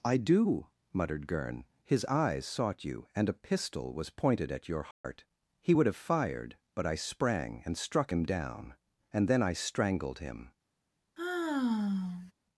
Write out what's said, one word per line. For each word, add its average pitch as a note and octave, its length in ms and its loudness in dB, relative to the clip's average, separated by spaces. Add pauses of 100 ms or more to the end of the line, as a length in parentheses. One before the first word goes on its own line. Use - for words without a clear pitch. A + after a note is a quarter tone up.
"I A#2+ 140 4
do," D#3+ 480 4 (260)
muttered D2+ 360 0
Gurn. B1 360 -2 (200)
"His C3 220 2
eyes B2+ 420 0
sought - 360 -2
you, B1+ 300 -6
and G2+ 160 2
a G2 80 -4
pistol C2 560 -4
was D#2 160 -4
pointed F#2+ 420 0
at C2+ 160 -6
your D#2 140 -2
heart! - 440 -12 (340)
He F3 160 4
would D#3 140 6
have G2 80 2
fired, C#2 600 -2 (180)
but E2+ 120 -4
I D#2+ 100 0
sprang D2 680 -2
and E2 100 -2
struck - 380 -2
him E2+ 120 2
down! B1+ 520 -4 (360)
And G#2 160 4
then B2+ 140 4
I F#2 120 2
strangled E2+ 680 -2
him!" A#1+ 340 -10 (2000)